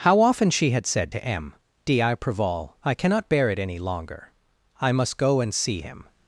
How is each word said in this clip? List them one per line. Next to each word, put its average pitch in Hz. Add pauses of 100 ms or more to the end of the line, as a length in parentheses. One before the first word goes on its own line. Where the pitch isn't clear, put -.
How 190
often 226
she 151
had 120
said 85
to -
M. 82 (300)
d'Apreval: 107
"I 135
cannot 202
bear 139
it 95
any 90
longer; 87 (480)
I 131
must 127
go 135
and 113
see 98
him." 123 (200)